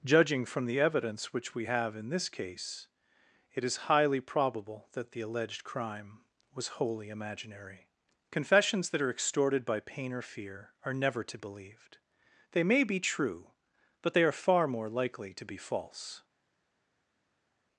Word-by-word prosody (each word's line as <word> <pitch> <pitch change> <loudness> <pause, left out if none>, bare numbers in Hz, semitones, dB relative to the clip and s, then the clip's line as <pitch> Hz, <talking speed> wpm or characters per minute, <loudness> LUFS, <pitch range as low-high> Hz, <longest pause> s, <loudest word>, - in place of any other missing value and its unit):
Judging 150 -2 +6
from 140 +1 -3
the 120 +3 0
evidence 120 -7 +1
which 125 -1 -5
we 120 -2 -4
have 115 -2 0
in 110 +1 -9
this 185 +1 0
case, 90 -1 -8 0.7
it - - -4
is 125 - -2
highly 150 -3 +6
probable 115 -6 -2
that 120 -2 -7
the 120 - -7
alleged 115 0 -5
crime 105 -4 -8 0.3
was - - -6
wholly 110 -2 -2
imaginary. 105 -2 -11 0.4
Confessions 195 +3 +5
that 160 - -1
are 135 -3 +2
extorted 135 +2 +2
by 115 -3 -1
pain 130 +4 -8
or 125 -1 -5
fear 100 0 -12
are 135 - -3
never 135 -3 0
to 120 - -10
believed. 100 0 -15 0.5
They 170 - +3
may 245 +10 +7
be 200 -7 0
true, - - -1 0.5
but 170 - -1
they 175 - +7
are 155 -3 +5
far 175 0 +4
more 115 -5 -4
likely 115 -5 -3
to - - -12
be - - -11
false. - - -7
125 Hz, 155 wpm, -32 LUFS, 110-150 Hz, 0.7 s, may